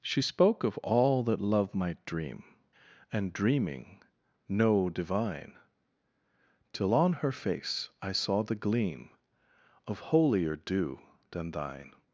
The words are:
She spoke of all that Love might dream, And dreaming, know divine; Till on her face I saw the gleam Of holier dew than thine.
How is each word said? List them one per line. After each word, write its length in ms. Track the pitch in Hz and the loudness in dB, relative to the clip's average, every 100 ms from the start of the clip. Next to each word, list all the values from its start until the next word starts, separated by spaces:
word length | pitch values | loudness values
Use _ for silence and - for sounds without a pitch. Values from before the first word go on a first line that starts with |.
She 200 | - - | -2 -2
spoke 440 | - - 185 220 | -2 4 4 4
of 140 | 113 - | -4 -4
all 440 | - 120 131 131 | 2 4 4 4
that 160 | 117 107 | 0 0
Love 340 | 98 104 101 | 2 2 2
might 300 | 98 90 82 - | -2 -2 -4 -6
dream, 380 | 82 76 55 - _ _ _ - - _ | -4 -4 -10 -18 _ _ _ -20 -20 _
And 200 | 110 95 | -4 -4
dreaming, 720 | 85 101 143 92 65 - - _ _ _ _ - | 0 2 2 0 -6 -14 -20 _ _ _ _ -4
know 400 | 98 113 104 92 | 2 4 4 2
divine; 680 | 87 85 98 113 76 - - _ _ _ _ _ _ _ _ _ _ _ | -2 -2 -2 -2 -6 -12 -20 _ _ _ _ _ _ _ _ _ _ _
Till 220 | - 95 | -4 2
on 200 | 120 180 | 2 2
her 180 | 165 143 | 0 -4
face 580 | 131 101 80 - - - _ | -4 -4 -4 -6 -10 -10 _
I 120 | 98 | -6
saw 300 | 95 - 98 | -6 -2 -2
the 120 | 107 | -2
gleam 560 | 107 104 117 101 65 - _ _ _ _ _ _ _ - | -2 0 0 -2 -4 -16 _ _ _ _ _ _ _ -10
Of 140 | 104 | -10
holier 560 | - 160 156 101 80 78 | 2 4 4 4 2 -2
dew 440 | - 95 78 65 - _ _ | -2 0 0 -4 -16 _ _
than 180 | 87 82 | -8 -6
thine. 440 | 80 71 67 69 - _ | -6 -8 -10 -18 -20 _